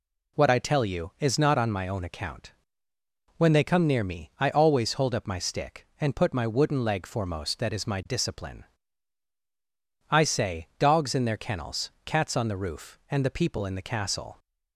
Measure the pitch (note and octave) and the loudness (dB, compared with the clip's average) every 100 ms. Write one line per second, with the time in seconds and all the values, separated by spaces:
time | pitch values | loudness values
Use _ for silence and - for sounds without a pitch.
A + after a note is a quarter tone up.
0 | _ _ _ - C#3+ B2 - D3 G#2+ F2+ | _ _ _ 2 4 4 2 0 2 -2
1 | D#2+ _ C#3+ A#2 D3 D3 A#2 G2 F#2 G2 | -6 _ 0 4 4 4 2 -2 -4 -4
2 | F2 - F2 C2 - _ _ _ _ _ | -6 -8 -10 -10 -20 _ _ _ _ _
3 | _ _ _ _ E3 D3+ C#3 F3+ D#3+ B2+ | _ _ _ _ 4 6 4 2 4 2
4 | F#2+ F2 D2+ _ C#3 D3 D#3+ C3+ A2 - | 0 -6 -12 _ 0 4 6 4 0 0
5 | C3+ A2 - F2+ - - C2+ - _ _ | 0 -2 -4 -6 -4 -6 -10 -14 _ _
6 | D3+ - F3+ B2+ A2+ A2 D3+ C#3+ A2+ G2 | -4 0 0 0 0 2 2 2 0 -2
7 | - A#2+ F#2 D#2+ D2+ - A2 G#2 - G2 | -4 -6 -4 -6 -6 -4 -4 -4 -4 -6
8 | - B2+ - - D2+ A#1 - _ _ _ | -4 -4 -4 -6 -14 -14 -20 _ _ _
9 | _ _ _ _ _ _ _ _ _ _ | _ _ _ _ _ _ _ _ _ _
10 | _ D3+ D#3 - G#2 E2 - _ C#3+ D#3+ | _ 2 2 0 -2 -4 -12 _ 4 4
11 | C#3 C#3 A#2 A2 - G2 C#2 - - _ | 2 0 0 -2 -4 -6 -6 -8 -8 _
12 | - D#3 D#3 C3+ A2+ F#2+ G2 D2 - - | -2 -2 0 -2 -2 -2 -4 -6 -14 -20
13 | _ C#3+ C3+ - F3 - G2 F#2+ - A#2 | _ -2 -2 0 -2 0 -4 -6 -4 -4
14 | F#2+ - - - _ _ _ | -4 -6 -8 -18 _ _ _